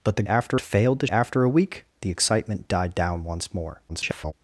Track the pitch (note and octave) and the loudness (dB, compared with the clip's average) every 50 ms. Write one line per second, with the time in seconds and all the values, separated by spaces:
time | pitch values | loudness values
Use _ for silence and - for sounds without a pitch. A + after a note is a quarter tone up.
0 | _ G#2+ G#2 - G#2+ F#2+ G#2 A#2+ - - - - - - - G2+ A2 B2 C3+ C3+ | _ 0 0 0 0 2 2 2 2 2 -2 -2 -2 2 2 4 4 4 2 2
1 | D3 B2+ F#2+ A2+ A#2+ - - C3 B2+ B2 C3+ E3 F#3+ - - - _ _ _ _ | 0 2 2 2 2 2 2 2 4 4 4 4 2 2 -4 -16 _ _ _ _
2 | - G2 E2+ - - - A2 A2 - - G#2+ - - _ G2+ F2+ F2+ F2+ - - | -6 -6 -2 -2 0 2 2 0 0 -2 -6 -6 -2 _ 0 0 0 0 0 -2
3 | E2+ F2 F2 E2+ E2 E2+ E2+ E2+ - - - F2+ E2 E2 - - _ - E2 - | -2 0 -2 -4 -6 -6 -6 -6 -8 -6 -6 -6 -6 -6 -10 -14 _ -12 -8 -8
4 | - - - - - - - _ | -6 -6 -6 -6 -6 -10 -8 _